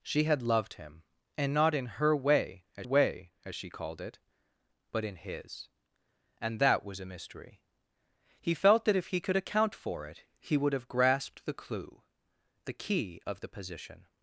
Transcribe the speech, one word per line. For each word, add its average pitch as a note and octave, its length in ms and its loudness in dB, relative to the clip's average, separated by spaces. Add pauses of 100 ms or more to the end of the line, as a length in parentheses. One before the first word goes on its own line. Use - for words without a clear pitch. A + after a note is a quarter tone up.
She D3+ 200 0
had D3+ 180 2
loved A#2 320 2
him, D#2+ 300 -14 (340)
and C#3+ 160 0
not D#3 220 4
in C3 100 -2
her D3+ 300 2
way B2+ 500 2 (100)
as G2+ 120 -8
way A2 520 2 (100)
as F#2+ 120 -8
she F#2 140 -10
called D#2+ 320 -8
it, G2 180 -10 (720)
but A2 140 -2
in G2 120 -8
his. - 520 -10 (720)
And A2+ 180 -2
that B2 260 4
was G2 140 -8
a F#2 60 -6
mystery. F2+ 560 -12 (800)
He E3 140 0
felt G#3+ 300 6
that G3+ 100 4
if F#3 120 0
he F3+ 140 -2
could F#3+ 160 0
account G#3+ 380 0
for D#2+ 320 -6
it - 160 -16 (160)
he - 180 0
would C#3+ 160 2
have C3 140 -4
grasped B2+ 580 2
the D3 80 -2
clue, - 500 -8 (600)
the - 80 -8
key G#2+ 520 -4
of G2+ 160 -6
the - 80 -8
position. F2+ 560 -12 (180)